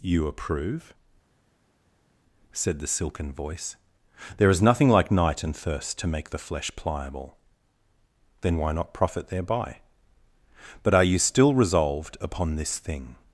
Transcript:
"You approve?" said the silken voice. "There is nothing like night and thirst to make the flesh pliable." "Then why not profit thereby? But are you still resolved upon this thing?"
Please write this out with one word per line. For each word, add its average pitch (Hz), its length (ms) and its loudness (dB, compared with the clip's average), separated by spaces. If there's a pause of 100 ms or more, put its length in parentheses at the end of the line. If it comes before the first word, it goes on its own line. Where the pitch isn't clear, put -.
"You 85 220 2
approve?" 78 680 -6 (1600)
said 80 280 -4
the 71 80 -8
silken 76 440 -6
voice. 73 460 -10 (640)
"There 101 100 6
is 95 140 4
nothing 123 260 6
like 101 220 6
night 85 320 2
and 78 120 -4
thirst - 440 -6
to - 80 -6
make 78 240 -4
the 78 100 -6
flesh - 340 -8
pliable." 67 640 -10 (1040)
"Then 87 160 0
why 78 140 0
not 82 200 -4
profit - 360 -2
thereby? 95 520 -6 (1040)
But 104 100 2
are 92 120 6
you 90 140 4
still 135 360 4
resolved 80 680 2
upon 80 360 -4
this 78 220 -6
thing?" 65 380 -10 (180)